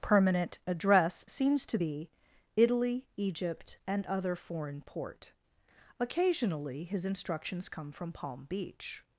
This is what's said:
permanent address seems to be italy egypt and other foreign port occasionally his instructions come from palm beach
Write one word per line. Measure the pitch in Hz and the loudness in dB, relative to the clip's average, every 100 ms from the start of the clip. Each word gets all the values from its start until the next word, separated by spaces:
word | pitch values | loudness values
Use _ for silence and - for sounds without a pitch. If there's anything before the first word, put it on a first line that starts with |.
permanent | - 208 190 180 175 - | 6 6 8 4 0 -4
address | - 170 196 196 170 - - | -6 0 6 6 6 -2 -12
seems | - 269 285 - | 0 2 2 0
to | |
be | 202 165 147 170 _ _ _ _ | -2 -2 -4 -10 _ _ _ _
italy | - 233 240 247 247 - - | 4 4 4 0 -2 -6 -4
egypt | 196 160 180 165 - - - | -2 0 -4 -4 -12 -12 -4
and | 202 - | -4 -2
other | 190 180 | -2 -2
foreign | 175 - 165 147 143 | -4 -6 -6 -6 -8
port | - 170 113 - - _ _ _ _ - - _ | -10 -8 -8 -10 -20 _ _ _ _ -20 -20 _
occasionally | 240 320 370 330 214 156 147 135 | -4 2 2 2 0 -2 -4 -6
his | 170 190 | -4 -4
instructions | 185 196 - 156 - 180 - | -2 -4 -4 -4 -4 -8 -8
come | - 147 | -10 -10
from | - 170 | -10 -10
palm | - 147 127 139 | -8 -10 -10 -8
beach | 202 160 - - - _ | -6 -6 -10 -14 -14 _